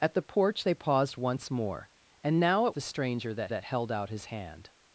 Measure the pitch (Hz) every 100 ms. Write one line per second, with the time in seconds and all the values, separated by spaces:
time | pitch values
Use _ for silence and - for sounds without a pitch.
0 | 160 190 - - 196 214 196 160 - 135
1 | 135 - 123 131 - 127 107 71 - _
2 | _ _ 147 165 175 190 233 147 - -
3 | 131 120 113 107 98 110 - 123 117 107
4 | 101 107 - 113 87 78 - _ _